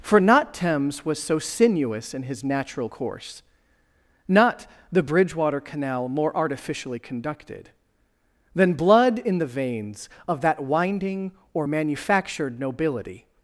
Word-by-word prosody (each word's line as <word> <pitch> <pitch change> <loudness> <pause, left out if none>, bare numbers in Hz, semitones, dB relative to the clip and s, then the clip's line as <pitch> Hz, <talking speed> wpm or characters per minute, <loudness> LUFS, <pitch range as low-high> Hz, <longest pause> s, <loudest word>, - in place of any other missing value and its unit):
For 210 -1 +6
not 240 +10 +6
Thames 145 -5 -2
was 155 -1 -2
so 155 +1 0
sinuous 155 - +1
in 130 - -7
his 130 0 -9
natural 135 -4 -3
course, - - -9 0.8
not 215 +5 +5 0.2
the 185 +1 +4
Bridgewater 160 -2 +1
Canal 135 -4 -5
more 150 +4 -1
artificially 140 -4 -4
conducted, 130 +5 -10 0.8
than 185 0 +5
blood 220 - +6
in 210 -7 -1
the 160 - -1
veins 120 -5 -6 0.2
of 170 -6 -2
that 155 -3 +1
winding 190 +5 -1 0.2
or 155 -4 -2
manufactured 155 - -1
nobility. 135 -6 -5
155 Hz, 125 wpm, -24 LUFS, 135-185 Hz, 0.8 s, For